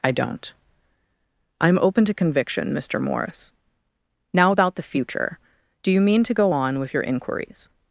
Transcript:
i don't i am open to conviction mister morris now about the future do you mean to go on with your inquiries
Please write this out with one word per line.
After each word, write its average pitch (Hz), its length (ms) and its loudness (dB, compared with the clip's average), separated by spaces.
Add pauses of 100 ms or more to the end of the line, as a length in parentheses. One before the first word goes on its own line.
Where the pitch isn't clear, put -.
i 131 80 2
don't 123 420 -6 (1040)
i 165 100 4
am 180 80 4
open 196 280 2
to 208 100 -2
conviction 143 580 -2
mister 143 260 -6
morris - 540 -6 (800)
now 180 180 4
about 190 280 2
the - 120 -12
future - 500 -4 (440)
do 190 80 0
you 185 80 4
mean 208 240 4
to 233 100 -2
go 202 200 2
on 135 280 0
with 135 140 -6
your 139 100 0
inquiries - 680 -6 (200)